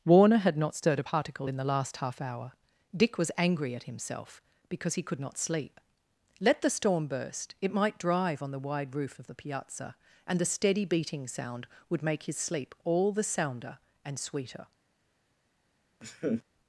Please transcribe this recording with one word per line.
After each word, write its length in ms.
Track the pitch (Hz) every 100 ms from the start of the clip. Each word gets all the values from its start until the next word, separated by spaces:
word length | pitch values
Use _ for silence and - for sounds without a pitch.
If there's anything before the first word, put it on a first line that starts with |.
Warner 340 | 165 175 208 226
had 200 | 185 151
not 160 | 151
stirred 240 | - 170 139
a 60 |
particle 500 | 139 160 143 - 139
in 80 | 135
the 80 |
last 320 | 135 139 131 -
half 220 | 131 -
hour. 320 | 135 120 123 _ _ _ _
Dick 240 | 165 233 -
was 140 | 170 -
angry 360 | 175 170 139
at 100 | 120
himself 580 | - 113 - 120 120 - _ _ _
because 280 | - 170 185
he 60 |
could 200 | - 135
not 160 | 139 -
sleep. 420 | - 165 131 - _ _ _ _ _ _
Let 220 | 196 -
the 100 | 294
storm 380 | - 208 170 151
burst! 480 | 131 123 - - -
It 100 | 190
might 260 | 196 208 -
drive 440 | 175 175 185 147
on 100 | 139
the 80 | 139
wide 340 | 139 147 135
roof 240 | 139 139 -
of 100 | 123
the 60 |
piazza 640 | 135 147 135 - - - - _ _ -
and 100 | 180
the 80 | 170
steady 380 | - 202 196
beating 440 | 190 170 151 147 127
sound 380 | - 123 120 120 - _
would 140 | 170
make 220 | 156 151
his 120 | - 151
sleep 400 | - 165 - -
all 300 | 170 170 196
the 100 | 202
sounder 540 | 208 - 151 120 123 139 _ _
and 160 | 143 135
sweeter. 480 | - 143 123 - - _ _ _ _ _ _ _ _ _ _ _ _ _ 110 - 156 113 _ _